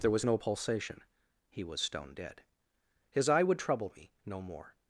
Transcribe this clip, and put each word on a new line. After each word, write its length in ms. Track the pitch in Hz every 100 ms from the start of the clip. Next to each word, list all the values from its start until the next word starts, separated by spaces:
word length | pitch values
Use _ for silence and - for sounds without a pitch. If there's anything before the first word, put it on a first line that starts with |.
There 100 | 113
was 140 | 107
no 140 | 120
pulsation. 640 | 113 - 104 - 110 - - - _ _ _ _
He 140 | -
was 180 | 87 78
stone 320 | - 78 69
dead. 300 | 69 85 - _ _ _ _ _ _ _
His 200 | 139 135
eye 120 | 151
would 160 | 185 180
trouble 340 | - 123 101
me 160 | - 78 _ -
no 160 | 95
more. 340 | 92 78 - _